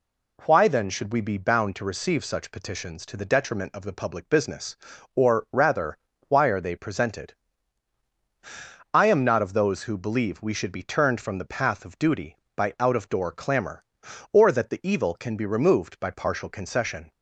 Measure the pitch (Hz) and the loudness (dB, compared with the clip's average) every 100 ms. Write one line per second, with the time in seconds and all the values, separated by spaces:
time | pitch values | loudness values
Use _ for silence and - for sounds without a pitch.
0 | _ _ _ _ - 160 208 131 98 - | _ _ _ _ 4 6 6 4 -2 -4
1 | 104 117 107 101 92 117 104 - 98 92 | -2 -2 -2 -2 2 2 2 -4 -6 -4
2 | - 151 - 82 - 92 - 92 90 85 | -2 -2 -2 -6 -6 -12 -10 -10 -10 -14
3 | - 101 101 131 135 107 92 101 95 90 | -12 -10 0 0 0 -6 -6 -8 -12 -8
4 | 104 87 _ 151 - 73 - - - - | -8 -8 _ 0 2 -10 -12 -14 -20 -20
5 | - - 123 113 - 117 151 117 78 - | -6 2 4 2 0 2 2 2 -4 -8
6 | _ _ _ 139 147 95 87 87 - 101 | _ _ _ 4 4 0 -4 -6 -8 -2
7 | 120 98 - _ _ _ _ _ _ _ | -2 -4 -16 _ _ _ _ _ _ _
8 | _ _ _ _ - - - - - 156 | _ _ _ _ -20 -18 -18 -20 0 4
9 | 208 170 127 113 98 104 104 95 - 101 | 6 6 4 2 2 2 2 0 -4 -6
10 | 104 120 110 85 110 107 104 92 - - | -2 0 -2 -4 -6 -4 -6 -8 -4 0
11 | 143 120 - 95 90 - 131 104 95 - | 2 0 -4 -8 -8 -2 -2 -2 -12 -2
12 | 156 123 78 _ _ - 104 - 127 120 | 0 0 -6 _ _ -2 -2 2 0 0
13 | - 101 87 - - 135 85 - _ _ | -2 -2 -2 -4 -2 -2 -2 -10 _ _
14 | - - - 202 220 123 107 - 180 202 | -20 -20 2 6 6 4 -2 -4 -2 0
15 | 95 85 123 107 104 107 160 131 85 - | 0 -2 -6 -4 -2 2 4 2 0 -8
16 | 92 - 87 87 92 - 90 127 113 82 | -8 -4 -4 -4 -8 -12 -4 -4 -4 -8
17 | 80 _ | -16 _